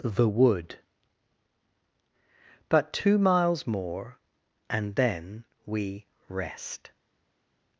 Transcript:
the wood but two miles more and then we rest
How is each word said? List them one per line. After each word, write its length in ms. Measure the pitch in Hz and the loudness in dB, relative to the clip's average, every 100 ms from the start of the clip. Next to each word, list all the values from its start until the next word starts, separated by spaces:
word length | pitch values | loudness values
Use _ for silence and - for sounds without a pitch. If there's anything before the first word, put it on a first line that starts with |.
the 240 | 117 101 117 | -2 2 2
wood 520 | 104 127 95 82 - _ _ _ _ _ _ _ _ _ _ _ _ _ _ _ _ - - _ | 4 4 4 -6 -18 _ _ _ _ _ _ _ _ _ _ _ _ _ _ _ _ -20 -20 _
but 220 | 156 - | 0 2
two 280 | - 202 208 | 0 2 4
miles 480 | 190 180 175 170 - | 4 4 2 0 -2
more 520 | 101 90 87 117 - _ _ _ _ _ | -4 -4 -6 -10 -18 _ _ _ _ _
and 260 | 110 104 101 | -4 -2 0
then 480 | 127 87 87 110 - _ - | 0 0 -8 -14 -16 _ -6
we 400 | 107 101 98 _ _ _ | -4 -4 -8 _ _ _
rest 640 | 95 82 - - - - _ _ _ _ _ _ _ _ | -6 -6 -10 -14 -16 -18 _ _ _ _ _ _ _ _